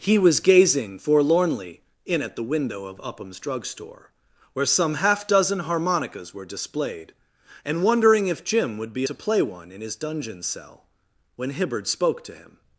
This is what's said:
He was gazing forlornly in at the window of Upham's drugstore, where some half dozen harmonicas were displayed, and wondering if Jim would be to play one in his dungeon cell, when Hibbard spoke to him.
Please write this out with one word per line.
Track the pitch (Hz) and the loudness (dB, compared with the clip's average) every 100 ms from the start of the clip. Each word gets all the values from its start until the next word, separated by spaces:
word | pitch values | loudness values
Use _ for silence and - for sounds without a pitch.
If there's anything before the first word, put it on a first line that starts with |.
He | - 208 | 4 6
was | 180 147 | 6 6
gazing | 175 185 190 143 104 95 | 6 8 6 2 -4 -8
forlornly | - 147 147 170 175 120 90 80 _ _ - | 2 4 4 4 2 -2 -6 -14 _ _ -4
in | 170 | -4
at | 113 - | -4 -6
the | 117 | -4
window | 151 131 101 98 | -2 -4 -6 -10
of | 95 | -10
Upham's | 127 - 95 92 | -12 -10 -14 -10
drugstore, | 143 127 - - 80 - - _ _ _ _ | -8 -8 -8 -14 -16 -18 -20 _ _ _ _
where | 131 135 | -4 0
some | - 160 | 2 0
half | 147 196 202 - | 2 0 0 2
dozen | 202 165 190 | 2 2 -2
harmonicas | 151 170 170 175 123 101 90 | -2 -2 0 -2 -4 -10 -14
were | 98 95 | -14 -12
displayed, | 98 - 147 135 85 80 _ _ _ _ - - | -10 -8 -6 -6 -8 -14 _ _ _ _ -12 -6
and | 165 | 0
wondering | 190 233 220 220 190 | 2 6 6 6 2
if | 170 - | -2 0
Jim | 226 147 107 | 0 0 -4
would | 113 | -6
be | 113 | -4
to | 131 | -4
play | - - 214 | -4 -2 0
one | 127 87 85 | 0 -4 -14
in | 95 | -12
his | 110 - | -12 -8
dungeon | 156 156 113 90 | -6 -6 -8 -10
cell, | - 92 71 - _ _ _ _ _ - | -10 -10 -14 -20 _ _ _ _ _ -8
when | 131 | -8
Hibbard | 143 180 113 104 | -4 -4 -4 -6
spoke | - 175 147 | 0 0 -2
to | - | -10
him. | 82 85 _ _ | -18 -20 _ _